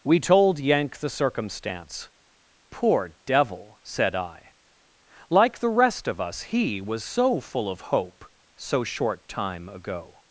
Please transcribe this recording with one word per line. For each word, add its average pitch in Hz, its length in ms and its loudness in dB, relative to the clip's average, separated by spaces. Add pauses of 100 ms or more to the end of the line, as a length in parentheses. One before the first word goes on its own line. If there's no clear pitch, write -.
We 160 160 4
told 190 400 6
Yank 143 380 0
the 147 120 -4
circumstance. 104 1000 -6 (600)
"Poor 113 460 0 (100)
devil," 107 580 0
said 98 320 0
I. 87 380 -8 (760)
"Like 214 300 4
the 240 120 0
rest 233 380 2
of 98 140 -4
us, 87 220 -6
he 165 380 -2
was 107 220 -6
so 247 360 0
full 113 300 -4
of 92 120 -6
hope 92 440 -2 (300)
so - 280 -2
short 113 440 -4
time 92 400 -6
ago." 95 640 -12